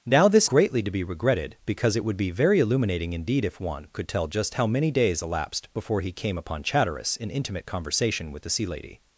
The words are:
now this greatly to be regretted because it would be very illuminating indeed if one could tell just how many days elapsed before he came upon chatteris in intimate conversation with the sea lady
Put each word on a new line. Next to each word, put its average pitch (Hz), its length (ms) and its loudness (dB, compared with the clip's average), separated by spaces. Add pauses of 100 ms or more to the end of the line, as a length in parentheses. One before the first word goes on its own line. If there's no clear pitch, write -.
now 143 200 8
this 208 220 6
greatly 135 380 4
to 98 80 -2
be 92 140 0
regretted 87 640 0
because 110 280 0
it 107 120 -2
would 107 100 -2
be 95 140 0
very 151 280 2
illuminating 104 540 2
indeed 104 320 0
if - 160 -4
one 76 320 -6
could 92 160 -8
tell 85 200 -2
just 104 260 -2
how 123 120 0
many 135 240 0
days 117 320 2
elapsed 82 520 -6
before 107 260 -2
he 90 100 -4
came 92 280 -4
upon 78 260 -8
chatteris 85 540 -2
in 110 120 -8
intimate 92 360 -6
conversation 85 640 -4
with 73 120 -12
the - 60 -8
sea 107 160 -2
lady 76 360 -10 (160)